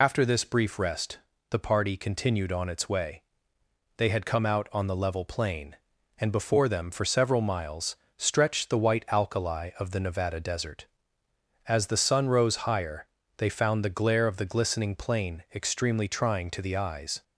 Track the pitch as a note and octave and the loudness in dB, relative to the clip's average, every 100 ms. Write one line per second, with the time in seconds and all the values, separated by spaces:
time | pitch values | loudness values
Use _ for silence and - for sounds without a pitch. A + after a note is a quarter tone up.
0 | C#3 - A#2+ A#2+ - A#2+ G#2+ - F2+ D#2+ | 2 4 2 2 2 0 0 0 -2 -2
1 | - - _ _ _ A2 - G#2+ G2+ F#2+ | -8 -12 _ _ _ -6 2 2 2 -2
2 | G#2+ G2 C3 A2 F#2 F2+ F2+ E2+ - G2 | -4 0 2 2 0 -2 -2 -4 -2 -2
3 | E2 D#2 _ _ _ _ _ _ _ - | -2 -8 _ _ _ _ _ _ _ 0
4 | A2+ A2 - A#2 A2 G#2 G#2 G#2+ G2 F#2 | 0 2 0 0 2 0 0 -2 0 0
5 | F#2+ F#2 F2+ - G#2+ E2 C#2+ - _ _ | 0 -2 -6 -2 -2 -2 -8 -18 _ _
6 | _ _ A2 G2+ - - C3 F#2+ F2 - | _ _ -2 0 2 4 4 0 -4 -4
7 | G2 - B2+ B2 G#2+ F2+ D#2 D#2 - - | 0 2 2 2 0 -2 -6 -6 -8 -8
8 | _ _ - - D3+ - - A#2 A2 A2+ | _ _ 0 2 2 2 0 2 2 2
9 | - G#2 G2+ G2+ F2+ D#2+ F2 - F#2+ F#2+ | 2 0 2 -2 -2 -4 -8 -6 -4 -2
10 | F#2+ F2 F2+ E2 D#2+ E2+ D#2+ - - _ | -2 -2 -2 -4 -4 -6 -6 -12 -20 _
11 | _ _ _ _ _ _ - A2+ G2+ A2 | _ _ _ _ _ _ 0 0 2 0
12 | - C3+ C3+ B2 A#2 - - G#2+ E2 D2+ | 2 2 4 4 4 2 0 -2 -2 -8
13 | - _ _ - A2 - A2 A2 G2+ F#2 | -16 _ _ -2 -2 2 2 2 0 0
14 | A2 A2+ A2+ F#2+ F#2+ A2+ A2+ - G#2 G2 | 2 4 2 0 -2 0 0 0 -2 -4
15 | - A2+ F#2 E2 - G#2 - - B2 A2 | -2 -2 -2 -6 -10 -8 -6 0 0 2
16 | G2+ - A#2+ G2+ F2 - F#2+ F#2 G2 D2+ | 0 0 0 0 -4 -6 -4 -2 -2 -6
17 | C#2+ - _ | -8 -10 _